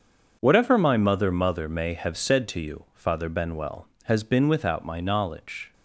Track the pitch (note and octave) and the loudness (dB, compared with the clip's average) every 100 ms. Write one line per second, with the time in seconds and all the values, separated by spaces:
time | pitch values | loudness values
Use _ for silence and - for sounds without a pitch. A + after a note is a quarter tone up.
0 | _ _ _ _ A#2+ F#3+ B3 A#3+ D#3+ A#2 | _ _ _ _ 4 4 4 4 4 4
1 | G2+ G2 G2 F2+ F#2 E2+ D#2 E2 E2+ E2 | 4 2 0 2 0 0 -4 -4 -4 -4
2 | F2 E2 - C3+ A2+ F2+ D2+ C#2+ - _ | -6 -6 0 0 0 -8 -8 -10 -16 _
3 | F#2 E2 E2 E2 E2+ D#2+ D2 - - _ | -4 -2 -2 -4 -4 -4 -8 -10 -18 _
4 | - A2 G#2 B2 C#3+ D#3 F2+ D#2 D#2 E2 | -2 -2 2 2 2 2 0 -4 -6 -6
5 | F#2 G#2 F#2 D#2 - - - _ | -2 -2 -2 -8 -14 -14 -14 _